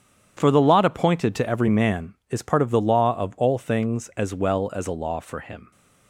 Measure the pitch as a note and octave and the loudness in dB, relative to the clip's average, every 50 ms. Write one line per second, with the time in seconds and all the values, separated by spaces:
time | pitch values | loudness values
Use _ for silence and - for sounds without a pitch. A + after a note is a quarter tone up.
0 | _ _ _ _ _ _ _ - - C#3+ C#3 D3 C#3 C#3+ E3 G3 G3 D#3+ - - | _ _ _ _ _ _ _ 0 2 4 4 6 6 6 4 4 4 2 -2 0
1 | - E3+ F3 E3 - A#2 G2+ - B2 A2+ A#2 A#2 A#2+ A2+ G#2+ G#2+ A2+ A2+ F#2+ F2 | 0 0 0 2 -2 -4 -2 -2 -4 -4 0 0 2 2 4 4 2 2 0 -2
2 | E2 E2 - _ _ _ - - - - - D3+ C#3+ A#2+ A#2+ A2+ G#2 A2 A2+ A#2 | -6 -12 -16 _ _ _ -8 -8 -4 -2 0 0 2 2 2 0 2 2 2 4
3 | A#2 A#2 A#2 F#2 G2+ F#2+ - - B2 B2+ C3+ B2 - - A#2 A2+ A2+ A2+ A#2 A#2 | 2 2 0 -2 -6 -8 -4 -2 0 0 0 -2 -4 -4 -2 -2 -2 -2 -4 -6
4 | - - - - G#2 F#2+ G2 F#2 G2 F#2+ G2 F#2+ G2 G#2 - G2 F2+ F#2 F2 D#2+ | -8 -10 -6 -6 -6 -6 -4 -2 -2 0 0 0 -2 -4 -6 -8 -6 -6 -6 -6
5 | D#2+ D#2+ E2 D#2+ - - - D#2 - - E2 - - - _ _ _ _ _ _ | -6 -6 -6 -6 -8 -10 -14 -14 -12 -14 -18 -18 -18 -20 _ _ _ _ _ _
6 | _ | _